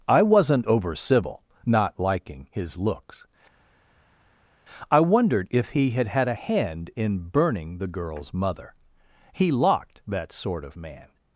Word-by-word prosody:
I - - +7
wasn't 180 - +5
over 95 -8 +1
civil, 70 - 0 0.2
not 110 -4 +2
liking 90 -7 -3
his 90 -6 -7
looks. - - -5 1.6
I 150 - +7
wondered 185 - +3
if 125 -1 0
he 135 -4 +1
had 125 -1 -1
had 130 +4 +1
a 120 - 0
hand 100 - -3
in 100 -6 -3
burning 90 - 0
the 95 - -5
girl's 80 -5 -9
mother. 90 -3 -5 0.6
He 185 -3 +1
locked 130 - +1
that - - -6
sort - - -6
of - - -16
man. 80 -2 -15
105 Hz, 145 wpm, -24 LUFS, 85-135 Hz, 1.6 s, I